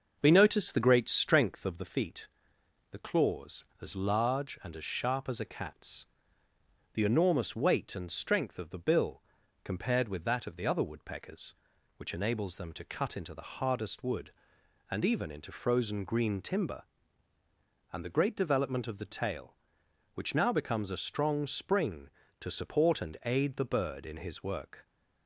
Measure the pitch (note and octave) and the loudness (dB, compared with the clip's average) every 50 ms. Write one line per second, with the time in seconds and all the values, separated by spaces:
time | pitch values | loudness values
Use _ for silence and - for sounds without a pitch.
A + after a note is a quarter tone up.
0 | _ _ _ _ - D3 E3 F#3 G#3 G#3 - G#3 - - - A#2 A2+ B2+ B2+ B2 | _ _ _ _ 8 10 10 10 10 8 6 2 0 2 2 4 8 8 8 8
1 | A#2+ - - - - - E3 D3+ B2 F#2 - - - G2 E2+ E2+ F2 - - C3+ | 6 4 2 2 4 6 6 6 6 4 0 -4 -4 -4 -4 -4 -10 -4 -2 -4
2 | A2 E2 - - - - _ _ _ _ _ _ _ _ _ _ _ _ - G2+ | -4 -2 -6 -14 -16 -16 _ _ _ _ _ _ _ _ _ _ _ _ -16 -14
3 | - - - E3+ D3 A2 E2+ D2 C2+ - - - - _ _ _ - E2+ - F#2+ | -12 -2 2 2 2 2 2 -2 -8 -10 -10 -10 -10 _ _ _ -12 -8 -4 -2
4 | F#2+ G2+ G2+ A2 A#2 A#2+ C3 C#3 C#3+ - - - - F#2 D#2 D#2+ - - - - | 0 2 2 2 2 2 0 -2 -4 -8 -12 -12 -10 -10 -10 -8 -8 -6 -6 -2
5 | - B2 C3 C3+ - - A#2+ - F2+ - - - F#2+ D#2 - _ - - - - | -2 0 -2 -2 -2 -4 -4 -4 -6 -8 -6 -6 -6 -8 -6 _ -12 -10 -10 -10
6 | - _ _ _ _ _ _ _ _ _ _ _ _ _ _ _ _ _ _ A2+ | -12 _ _ _ _ _ _ _ _ _ _ _ _ _ _ _ _ _ _ 0
7 | G#2 G#2 A#2 D3+ F3+ F#3 E3 C3+ G#2+ - - A2+ C3 F3+ D#3 G#2 - - - G2 | 2 4 4 4 4 4 4 2 0 -2 -4 0 2 2 2 2 -2 -6 -8 -8
8 | F2+ E2+ - - - - G#3 G3+ C3 G2+ - - F2 D#2+ - F2 - - E3 E3 | -6 -4 -4 -4 -2 0 0 -2 -2 -6 -8 -10 -10 -8 -10 -4 0 4 4 4
9 | A2 D#2 C#2 - _ _ _ _ _ _ _ _ _ - F#2+ F2 - B2 B2 B2+ | 2 0 -4 -12 _ _ _ _ _ _ _ _ _ -6 -6 -4 0 0 0 0
10 | B2+ G#2 F#2+ F2 E2 A#2 A#2+ B2 - G2+ D#2+ E2+ F2+ A#2+ E3+ F3 A#2+ D#2 D#2 D2 | 0 0 -4 -4 0 -2 -2 -2 -4 -10 -8 -4 -2 -2 0 0 -2 -2 -4 -12
11 | _ - D2+ D2 - - D#2+ - - - - _ _ _ _ _ _ _ _ _ | _ -10 -10 -10 -10 -12 -12 -12 -12 -14 -14 _ _ _ _ _ _ _ _ _
12 | - - - F2 G2 A2+ A#2+ G#2+ G#2 F#2 - - F#2 E2+ D#2+ - - _ - - | -8 -6 -4 -2 0 0 0 -2 -2 -4 -4 -6 -8 -10 -8 -12 -12 _ -4 -4
13 | C#3+ B2+ - G2+ E2 D#2+ D#2+ D#2 - - - - C#3 C3 B2+ A#2+ A2+ G2+ - - | -4 -4 -4 -8 -8 -8 -10 -12 -12 -12 -8 -4 -2 0 0 0 -2 -6 -6 -6
14 | - B2+ B2 F2 - - _ _ _ _ _ _ _ _ _ _ _ _ F#2+ G2+ | -4 -4 -4 -4 -6 -12 _ _ _ _ _ _ _ _ _ _ _ _ -4 -2
15 | C3+ A3 A#3+ C#3 G2+ D#2 D2 D2+ - - - - - A#2+ A#2+ B2+ A#2+ G#2 G#2 G#2 | 0 0 0 0 -2 -6 -6 -10 -12 -14 -14 -2 0 2 2 4 2 0 -2 -4
16 | G2 - A2+ A#2 A#2 G#2+ G#2 F#2+ - - F3+ G#3+ G3 B2 D2+ - - _ _ _ | -2 -2 0 0 2 2 0 -2 -2 -2 -2 0 0 -2 -4 -10 -12 _ _ _
17 | _ _ _ _ _ _ _ _ _ _ _ _ _ _ _ _ _ _ - F2 | _ _ _ _ _ _ _ _ _ _ _ _ _ _ _ _ _ _ -8 -8
18 | E2 F2+ - D3 F3+ A#3 G#3 - F#3 D3+ C#3+ C3 C#3 A#2+ C3 B2 A#2+ B2 G#2 G2 | -8 -2 0 2 2 2 0 -2 0 2 2 2 2 0 -2 -4 -4 -4 -6 -6
19 | G#2+ - - - B2+ G#2+ E2+ C#2 A#1+ - _ _ _ _ _ _ _ _ _ _ | -8 -8 -4 -2 -2 -2 -2 -4 -10 -14 _ _ _ _ _ _ _ _ _ _
20 | _ _ _ - G2 - - C#3+ F#3 A#3+ A#3 D#3+ - - A#2+ G#2+ G#2 F#2 F#2+ - | _ _ _ -6 -6 -2 0 2 2 2 2 0 0 0 -2 0 0 -2 -4 -4
21 | - - - - D3 D3+ D3 D3 D3 C#3 - - - - F#3+ G3+ E3+ A2 E2+ D2 | -4 -4 -2 0 0 0 0 0 -2 -2 -4 -4 0 0 0 2 2 -2 -4 -8
22 | C#2 - _ _ _ _ _ _ - F#2 - - - - - D3 D#3 E3+ D#3+ - | -14 -18 _ _ _ _ _ _ -6 -4 -2 -4 -4 0 2 4 4 4 4 2
23 | - D#2+ D#2 - - A#2+ B2 C3+ C#3 C#3+ C3 - C3 - - A2 F#2 D#2 C2+ C#2 | -2 -6 -6 -6 -4 0 0 2 0 0 -2 -4 -2 0 0 0 0 0 -4 -8
24 | D2 D#2 D#2 D#2+ - F2+ D#2 - - F#2+ F#2+ D2+ - _ - - - _ _ _ | -8 -10 -10 -8 -8 -8 -8 -6 -6 -4 -4 -4 -6 _ -18 -20 -20 _ _ _
25 | _ _ _ _ _ | _ _ _ _ _